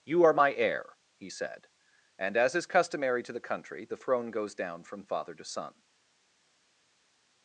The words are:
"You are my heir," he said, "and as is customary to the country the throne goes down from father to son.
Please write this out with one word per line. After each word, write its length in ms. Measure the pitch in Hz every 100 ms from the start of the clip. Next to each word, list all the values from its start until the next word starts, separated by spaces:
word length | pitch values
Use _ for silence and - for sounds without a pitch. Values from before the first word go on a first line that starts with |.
"You 200 | - 170
are 100 | 165
my 220 | 147 143 120
heir," 420 | 107 67 - - _ _
he 140 | 95
said, 400 | - 67 50 _ _ _ _ _ -
"and 180 | 95 107
as 180 | 127
is 120 | 175 -
customary 580 | 185 170 156 135 123
to 80 | 120
the 80 | 117
country 460 | - 101 - 78 110
the 100 | 107
throne 340 | - 123 117
goes 240 | 110 104
down 300 | - 92 85
from 200 | 82 104
father 300 | 98 87 76
to 100 | 80
son. 380 | - - 76 _ _ _ _ _ _ _ _ _ _ _ _ _ _ _ _ _